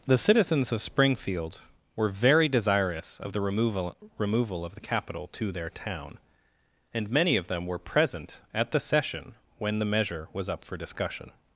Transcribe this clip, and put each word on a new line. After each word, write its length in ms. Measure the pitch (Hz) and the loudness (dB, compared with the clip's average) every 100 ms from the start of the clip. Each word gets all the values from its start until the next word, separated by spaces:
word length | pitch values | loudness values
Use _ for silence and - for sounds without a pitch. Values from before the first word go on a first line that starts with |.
| - | 4
The 100 | 127 | 4
citizens 540 | - 226 - 151 123 | 6 6 4 2 0
of 100 | 110 | -2
Springfield 800 | - - 139 131 - 90 82 - - _ _ | -2 2 4 2 -2 -4 -4 -10 -20 _ _
were 140 | - 107 | -2 -2
very 400 | 98 120 156 156 | 4 4 6 4
desirous 680 | 131 104 101 95 80 - - | 2 4 4 2 -2 -8 -8
of 140 | 98 | -6
the 80 | 101 | -2
removal 540 | 98 101 117 98 90 - 214 - | 0 2 0 0 -4 -8 -20 -4
removal 480 | 104 113 113 87 | 0 0 0 -4
of 80 | 85 | -6
the 80 | - | -10
capital 460 | - 113 - - 78 | -4 -4 -2 -10 -10
to 180 | - 107 | -6 -4
their 180 | 90 82 | -4 -8
town, 480 | - 107 85 73 - _ _ _ _ _ _ _ | -8 -8 -8 -10 -16 _ _ _ _ _ _ _
and 160 | 113 104 | -6 0
many 280 | 131 180 110 | 0 2 2
of 100 | 87 | 0
them 200 | 87 90 | -4 -4
were 100 | 87 | -6
present 640 | - 147 156 82 76 - _ | 0 2 2 -2 -10 -16 _
at 200 | 107 120 | -4 0
the 80 | 147 | 0
session 560 | - 151 - - - - _ _ | 2 0 0 -8 -12 -20 _ _
when 180 | 104 107 | -2 0
the 80 | |
measure 420 | 104 107 104 82 80 | 0 0 0 -4 -6
was 160 | 95 95 | -6 -4
up 160 | 85 | -6
for 100 | - | -6
discussion. 560 | 85 85 - 92 - - - _ | -8 -8 -4 -4 -4 -14 -18 _